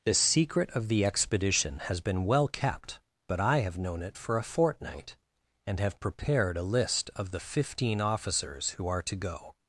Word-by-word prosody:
"The - - +3
secret 165 +2 +5
of 120 -4 -3
the 110 -2 +3
expedition 95 -8 +2
has 90 +1 -4
been 95 0 -2
well 140 +7 +4
kept, - - -4 0.3
but - - -3
I - - +4
have 90 -1 -3
known 90 -2 -5
it 95 +4 -9
for 115 -1 -2
a 115 - -3
fortnight, 165 +3 -2 0.5
and 100 - -3
have 100 -1 -2
prepared 120 -12 0
a 85 - -3
list 115 +7 +1
of 95 -3 -6
the 90 - -5
fifteen 125 - -2
officers 105 0 -1
who 90 - -7
are 90 0 -1
to 100 - -4
go. 95 -3 -8
100 Hz, 185 wpm, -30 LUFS, 90-120 Hz, 0.5 s, secret